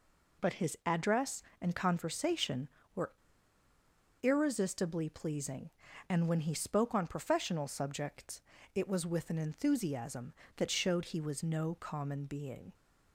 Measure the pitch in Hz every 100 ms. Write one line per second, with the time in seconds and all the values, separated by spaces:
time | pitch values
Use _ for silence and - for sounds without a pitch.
0 | _ _ _ _ 185 - 160 - 175 170
1 | 202 226 269 - - - 180 175 185 175
2 | 165 - 339 330 - 127 143 _ _ -
3 | 160 _ _ _ _ _ _ _ _ _
4 | _ _ 247 285 302 233 190 - 175 165
5 | 156 - 165 147 139 135 160 _ - -
6 | - 170 165 170 151 147 - 202 233 214
7 | 165 165 - 320 - 165 139 - 139 143
8 | 147 - - - _ - - 202 190 190
9 | 165 165 - 160 156 - 285 285 165 131
10 | 117 127 127 - - - 170 - 190 175
11 | 170 165 151 139 165 160 160 170 - 147
12 | 143 139 139 143 143 110 92 - _ _
13 | _